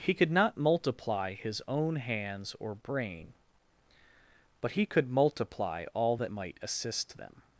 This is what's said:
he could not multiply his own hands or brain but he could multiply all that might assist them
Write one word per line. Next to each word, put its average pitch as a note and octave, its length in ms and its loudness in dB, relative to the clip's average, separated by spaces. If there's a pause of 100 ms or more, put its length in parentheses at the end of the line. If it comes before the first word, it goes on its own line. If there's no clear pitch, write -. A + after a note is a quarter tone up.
he F#3 120 4
could E3 160 4
not F#3+ 260 4
multiply A#2+ 760 2
his G#2+ 320 -4
own D#3 300 0
hands G#2 600 -4
or G#2+ 140 -6
brain G#2 600 -6 (1300)
but B2 120 -2
he G#3 160 2
could C3+ 260 2
multiply A2 720 0 (100)
all A#2 220 2
that A2+ 140 -4
might G2 340 -8
assist - 540 -6
them - 260 -16 (180)